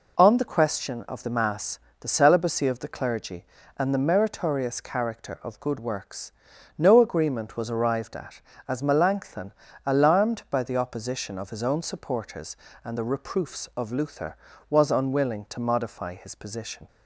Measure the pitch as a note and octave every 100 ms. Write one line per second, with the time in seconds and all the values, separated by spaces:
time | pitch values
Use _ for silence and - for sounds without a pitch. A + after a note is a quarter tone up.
0 | _ - F#3+ A#3+ B3 - D#3 - - A#2+
1 | - B2 A#2 A#2+ A2 G2+ - - _ _
2 | A#2+ - D3 F3 E3+ - C3+ B2 - -
3 | B2+ A2+ - F2 - - - - C3+ C3+
4 | C#3+ F#3+ G#3+ - E3 C#3 B2 - - B2+
5 | A#2+ A2 - - - - D3 C#3+ A#2 G2+
6 | - - - _ _ - - - E3+ A#3
7 | A3+ F3 D#3 B2 G#2+ - A2+ A#2 A#2 A#2
8 | A2 C#2+ - - _ - - B2+ C#3+ D3
9 | F3+ G3+ - - F#2+ _ - - - C#3
10 | D3 F3+ A3 A3+ - C3+ B2 B2+ B2 A2+
11 | A2+ C3 - F#2+ G2 G#2+ A#2+ D3+ - F3+
12 | - B2 G#2+ E2 D2+ - - - A#2 A#2
13 | A2+ C3+ - F#3+ D#3+ - - - A2 B2+
14 | D3+ - D#2+ - - - _ D3+ C#3+ C3
15 | C3+ C#3 C3 G#2+ G#2 - A#2+ A#2+ A2+ -
16 | F2+ F2+ F#2+ - G#2 A2 G#2+ - - _